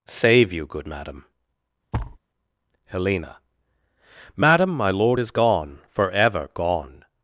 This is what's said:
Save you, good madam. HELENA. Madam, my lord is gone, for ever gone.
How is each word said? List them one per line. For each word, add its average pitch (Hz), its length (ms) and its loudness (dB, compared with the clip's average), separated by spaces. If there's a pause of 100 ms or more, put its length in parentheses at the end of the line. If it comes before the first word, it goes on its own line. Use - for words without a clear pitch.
Save 117 440 4
you, 82 140 -8
good 76 220 -12
madam. 71 400 -14 (1600)
HELENA. 92 500 -4 (960)
Madam, 170 340 2
my 123 200 0
lord 113 300 2
is 117 140 -6
gone, 85 580 0
for 95 220 -2
ever 98 420 0
gone. 76 520 -6 (180)